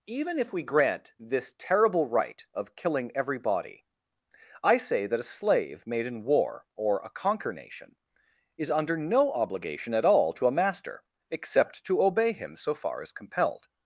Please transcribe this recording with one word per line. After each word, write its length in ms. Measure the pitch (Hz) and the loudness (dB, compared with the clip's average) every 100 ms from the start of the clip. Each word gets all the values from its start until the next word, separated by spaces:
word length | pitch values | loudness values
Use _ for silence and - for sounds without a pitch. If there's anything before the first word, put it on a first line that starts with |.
| - | -8
Even 320 | 247 311 330 | -6 -4 -2
if 120 | 233 | -2
we 120 | 185 | -4
grant 500 | 127 147 131 90 - _ | 2 4 4 0 -10 _
this 340 | 113 131 - - | -2 -2 -2 -14
terrible 500 | - 190 220 175 135 | 0 4 4 4 2
right 360 | 113 65 - - | 2 0 -6 -10
of 220 | - 101 | -8 -8
killing 360 | - 175 143 120 | -4 -2 -2 -2
every 240 | 135 131 131 | -4 -2 -2
body, 480 | 113 95 67 50 _ _ _ _ _ _ - - | 0 0 -2 -16 _ _ _ _ _ _ -20 -2
I 140 | - 247 | 2 2
say 280 | - 113 | 2 0
that 140 | 101 117 | 0 -2
a 40 | |
slave 600 | - - 208 156 73 78 | -2 -4 2 2 0 -10
made 220 | - 117 120 | -4 -4 -4
in 160 | 117 | -6
war, 420 | 110 143 78 - _ | 2 2 2 -6 _
or 240 | - 107 101 | -4 0 0
a 100 | - | -2
conquer 440 | - 190 214 - | -4 -2 -2 -6
nation, 420 | 82 58 - - _ _ _ _ _ _ - | -8 -14 -18 -18 _ _ _ _ _ _ -10
is 140 | 151 | -2
under 260 | 151 156 165 | 0 0 -2
no 340 | 156 240 285 | 2 2 2
obligation 600 | 127 104 95 85 73 117 | 0 -2 -2 -6 -6 -2
at 120 | 113 | 2
all 280 | 160 196 80 | 4 4 4
to 140 | - 123 | 2 0
a 40 | |
master, 520 | 143 196 180 - - _ _ _ | 2 0 -2 -12 -14 _ _ _
except 540 | 160 - - - - | -8 0 2 2 -2
to 160 | - 175 | -2 2
obey 300 | 190 185 226 | 2 2 0
him 240 | - 78 | -2 -12
so 180 | 80 - | -8 -6
far 280 | 151 82 62 | -4 -6 -6
as 100 | 80 | -10
compelled. 560 | - - - 139 - _ _ | -14 -8 0 0 -2 _ _